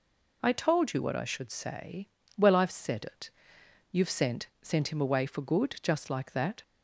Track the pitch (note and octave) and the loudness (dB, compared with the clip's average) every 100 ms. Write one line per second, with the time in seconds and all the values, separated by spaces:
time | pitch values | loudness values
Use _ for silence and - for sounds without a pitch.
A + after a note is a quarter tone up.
0 | _ _ _ _ A#3+ B3 - E4+ D4+ C#3 | _ _ _ _ 0 2 2 4 2 0
1 | C3+ C3 A#2+ - A#2+ - - - - F3 | -2 -2 -4 -8 -8 -8 -8 -8 -10 -12
2 | G3+ _ _ - G3+ F#3 F#3 - - A2+ | -12 _ _ 4 6 6 2 -2 -4 -4
3 | - _ - _ - - - _ _ F3+ | -6 _ -18 _ -20 -20 -20 _ _ -2
4 | F#3 - C3+ A#2+ - _ - D#3+ D3 D3+ | 0 2 0 0 -10 _ -2 0 0 -2
5 | C3+ C3+ C3+ - C3+ E3+ C4+ - - D3+ | 0 0 0 -6 -2 0 0 -2 -2 -2
6 | - C3 - C3 C3 - _ _ | -2 -6 -4 -2 -2 -4 _ _